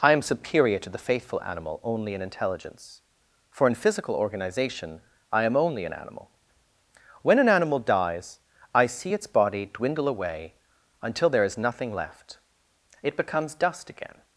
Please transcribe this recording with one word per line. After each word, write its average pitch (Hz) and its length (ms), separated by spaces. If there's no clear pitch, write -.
I 147 100
am 147 100
superior 120 560
to - 100
the 92 80
faithful - 460
animal 82 400
only 110 320
in 95 80
intelligence, - 760
for - 160
in 120 80
physical 208 400
organization 95 840
I 110 120
am 113 120
only 139 300
an 80 80
animal. - 380
When 202 160
an 269 100
animal 170 300
dies, 92 640
I 120 140
see 185 260
its 208 140
body 101 480
dwindle 143 340
away 87 460
until 117 260
there 123 160
is 98 140
nothing 120 360
left; - 440
it 147 140
becomes 156 400
dust - 340
again. - 240